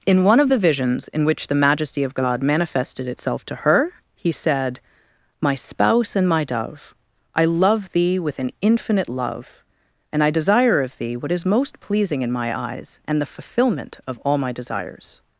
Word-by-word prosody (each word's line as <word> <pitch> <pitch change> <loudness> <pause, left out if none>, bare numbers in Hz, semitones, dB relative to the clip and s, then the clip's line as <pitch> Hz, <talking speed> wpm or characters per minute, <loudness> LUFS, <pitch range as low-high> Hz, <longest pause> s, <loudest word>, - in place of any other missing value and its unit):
In 185 -1 +4
one 215 +6 +7
of 290 -2 +4
the 265 - +4
visions 140 - +1
in 155 -1 -1
which 155 - 0
the 145 0 +1
Majesty 145 0 +2
of 135 0 -3
God 125 0 -1
manifested 140 -4 -1
Itself 125 - -4
to - - -8
Her, 300 +6 +4 0.2
He 170 - -2
said: 135 -5 -1 0.6
"My 140 -1 +2
Spouse 210 - +2
and 190 -1 +3
my 165 -3 +2
Dove, 125 -6 -6 0.4
I 165 - +4
love 190 +4 +2
thee 175 +2 +2
with 150 -6 -4
an 130 -1 -3
infinite 215 - +2
love 125 -1 -6 0.5
and 150 0 +2
I 150 - +4
desire 205 - +4
of 130 -1 -4
thee 120 +1 -5
what - - -7
is 175 -1 -1
most 235 +9 0
pleasing 200 -10 -1
in 120 -1 -2
my 120 -2 -2
eyes - - -8
and 150 0 0
the 145 - -5
fulfillment 240 - -2
of 130 -2 -7
all 145 +1 +1
my 130 -2 -2
desires. 115 -6 -8
150 Hz, 185 wpm, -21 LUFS, 130-190 Hz, 0.6 s, one